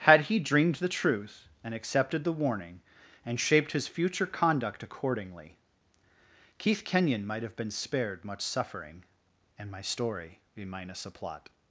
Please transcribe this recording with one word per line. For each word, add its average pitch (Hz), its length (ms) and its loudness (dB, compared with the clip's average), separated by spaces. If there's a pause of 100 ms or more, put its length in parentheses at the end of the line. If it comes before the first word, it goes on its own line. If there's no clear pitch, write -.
Had 156 160 12
he 214 180 2
dreamed 147 360 4
the 180 140 -2
truth, 110 560 -2 (180)
and 113 120 -8
accepted 139 480 0
the 165 80 0
warning, 104 480 -2 (440)
and 117 160 -4
shaped 151 340 4
his 135 140 -2
future 180 380 -2
conduct 143 560 0
accordingly, 92 720 -6 (1040)
Keith 208 260 0
Kenyon 135 440 2
might 110 160 -4
have 110 120 -8
been 110 140 -6
spared 104 560 -4
much 98 160 -8
suffering, 90 600 -6 (560)
and 101 100 -10
my 95 120 -10
story 95 580 -6 (160)
be 104 100 -12
minus 92 400 -10
a - 60 -12
plot. 82 380 -12 (200)